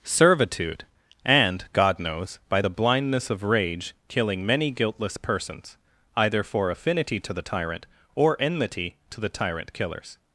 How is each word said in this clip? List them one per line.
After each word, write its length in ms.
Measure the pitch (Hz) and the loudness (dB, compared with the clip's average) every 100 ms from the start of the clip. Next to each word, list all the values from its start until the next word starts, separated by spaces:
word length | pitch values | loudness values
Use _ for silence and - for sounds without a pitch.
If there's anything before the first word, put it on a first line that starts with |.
servitude, 800 | - - 165 170 120 - 82 80 - _ _ _ | -4 6 6 6 2 0 -6 -6 -16 _ _ _
and, 420 | - 139 101 92 - | 4 4 4 0 -2
God 260 | - 98 92 | 4 4 2
knows, 400 | 82 80 92 - _ | -4 -6 -8 -12 _
by 120 | 95 | 0
the 100 | 101 | 0
blindness 600 | 90 117 127 139 131 - | 0 2 2 0 -2 -2
of 140 | 104 | -4
rage, 520 | 101 110 90 85 - - _ | 0 0 0 -6 -10 -16 _
killing 380 | - 110 92 | -2 0 -2
many 260 | 98 139 151 | 0 0 0
guiltless 460 | 123 113 - 104 - | 0 -2 -2 -6 -6
persons, 600 | - 98 - 78 - - _ _ _ | -4 -4 -4 -14 -18 -20 _ _ _
either 280 | - 107 107 | 0 2 2
for 280 | 98 107 95 | 0 0 0
affinity 480 | 87 - 170 147 107 | 0 -2 -2 -2 -6
to 140 | - | -6
the 100 | 87 | -8
tyrant 460 | - 95 82 82 - _ _ | -6 -6 -4 -8 -12 _ _
or 220 | - 151 - | 2 2 2
enmity 560 | 143 170 110 - 87 _ _ | -2 0 -4 -4 -8 _ _
to 100 | - | -8
the 100 | 107 | -6
tyrant 420 | - 98 82 - | -4 -4 -4 -10
killers. 460 | - 92 - - - _ | -6 -6 -6 -14 -20 _